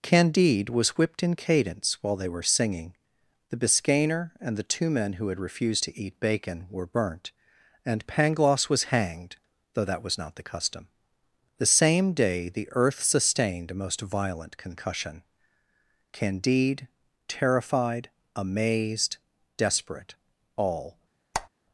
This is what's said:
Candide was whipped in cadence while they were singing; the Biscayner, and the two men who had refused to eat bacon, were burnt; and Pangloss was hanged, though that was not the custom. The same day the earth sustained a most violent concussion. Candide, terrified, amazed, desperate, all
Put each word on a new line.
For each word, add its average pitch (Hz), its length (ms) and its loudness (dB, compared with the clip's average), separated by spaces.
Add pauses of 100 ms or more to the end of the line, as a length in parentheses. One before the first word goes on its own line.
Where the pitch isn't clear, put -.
Candide 165 680 4
was 117 280 2
whipped - 260 0
in 175 120 0
cadence 104 640 0
while 104 140 0
they 95 120 -6
were 85 160 -6
singing; 90 540 0 (520)
the 120 80 -6
Biscayner, 151 720 2 (100)
and 117 160 -2
the 107 60 -4
two - 260 -2
men 107 240 0
who 98 140 -4
had 92 120 -4
refused 107 460 -2
to - 160 -10
eat 95 220 -8
bacon, 92 480 -2
were 92 160 -8
burnt; 95 460 -2 (540)
and 113 220 -2
Pangloss 151 640 4
was 139 160 2
hanged, 87 500 -2 (380)
though 110 100 0
that 92 180 -4
was - 160 -4
not 78 180 -10
the - 80 -16
custom. - 440 -8 (680)
The 107 80 0
same 170 480 4
day 90 340 0
the 101 240 -6
earth 131 320 2
sustained 90 680 0
a 92 80 -6
most 98 200 -6
violent 95 560 -4
concussion. 82 680 -8 (920)
Candide, 131 720 0 (400)
terrified, 123 840 0 (280)
amazed, 110 800 -2 (400)
desperate, - 580 -2 (400)
all 87 440 -2 (720)